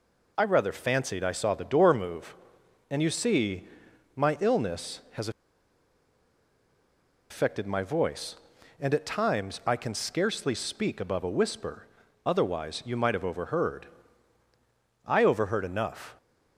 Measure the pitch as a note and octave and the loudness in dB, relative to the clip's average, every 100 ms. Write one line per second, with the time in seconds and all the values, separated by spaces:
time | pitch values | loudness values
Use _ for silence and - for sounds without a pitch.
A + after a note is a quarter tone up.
0 | _ _ _ - G#3 E3+ G2 - B2+ C3 | _ _ _ -2 4 4 4 -2 2 2
1 | C3 F#2+ F#2 F2+ A2 F#2 F2+ C#3+ F3+ B2 | 0 -2 -2 0 0 0 2 6 8 6
2 | F2+ E2 - - - _ _ _ _ C#3+ | 0 -6 -12 -20 -20 _ _ _ _ 0
3 | D#3+ - A#3+ F3 G#2 F#2 - - - _ | 0 0 2 2 2 -2 -10 -20 -20 _
4 | _ - D3 D3+ G#3 B3 G2+ E2+ - - | _ 0 0 2 2 2 0 -4 -10 -14
5 | - - A2 - _ _ _ _ _ _ | -12 -8 -6 -8 _ _ _ _ _ _
6 | _ _ _ _ _ _ _ _ _ _ | _ _ _ _ _ _ _ _ _ _
7 | _ _ _ - C3 - G2+ G2 F#2+ D#3+ | _ _ _ -2 -2 -2 -4 -4 -2 0
8 | G#2+ C#2+ - - - _ - - C#3+ D3 | 0 -2 -12 -14 -20 _ -20 -6 0 0
9 | - - A3 A#2 G2 - - A#2+ A#2+ G#2 | 0 -2 0 0 -2 -4 0 0 -2 -6
10 | - D#3+ G#3 - C#3+ A2 - - G#3+ - | -4 -2 -2 -2 -2 -2 -6 -4 -4 -4
11 | F#2 F#2 F2 A2+ A3 - D#2+ D2+ - _ | -4 -2 -2 0 0 -2 -10 -10 -20 _
12 | _ _ - F3+ A2 E2+ D#2 - A#2+ A#2+ | _ _ -2 2 0 0 -6 -8 -6 0
13 | A#2+ G2 F#2 E2+ E2+ D#3+ A#2+ C#2 - - | 2 2 -2 -4 -4 -2 -2 -4 -16 -20
14 | _ _ _ _ _ _ _ _ _ _ | _ _ _ _ _ _ _ _ _ _
15 | - E3+ A3+ A2 G2+ G#2+ F#2 F#2+ G#2 - | 0 4 6 4 2 0 -2 -2 -4 -6
16 | - - _ _ _ | -18 -20 _ _ _